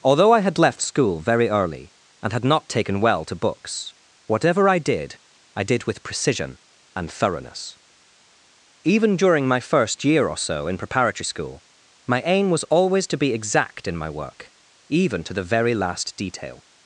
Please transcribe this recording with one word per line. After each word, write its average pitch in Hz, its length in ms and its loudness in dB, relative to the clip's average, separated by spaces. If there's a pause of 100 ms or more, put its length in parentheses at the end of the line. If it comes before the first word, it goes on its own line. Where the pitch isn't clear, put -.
Although 160 300 6
I 233 60 6
had 185 180 0
left 160 240 2
school 98 380 0
very 117 280 2
early 90 440 -2 (320)
and 117 100 -4
had 120 100 -4
not 147 260 0
taken 98 320 -2
well 101 240 2
to - 100 -8
books, - 580 -6 (320)
whatever 170 420 2
I 185 120 2
did, 90 380 -4 (380)
I 104 80 -4
did 117 200 0
with - 200 -6
precision 76 540 -4 (380)
and 85 160 -6
thoroughness. 80 640 -4 (1040)
Even 208 320 4
during 160 320 4
my 127 120 2
first 120 440 0
year 139 240 4
or 78 100 -6
so 76 300 -4
in 92 100 -4
preparatory 110 480 -2
school 71 340 -8 (480)
my 127 180 0
aim 190 240 2
was 165 160 0
always 185 420 2
to - 80 -2
be 139 160 0
exact 113 560 -4
in 87 80 -4
my 78 140 -6
work 73 420 -12 (380)
even 139 340 0
to 90 100 -10
the 95 100 -2
very 117 320 2
last 92 420 -4
detail. 107 440 -10 (240)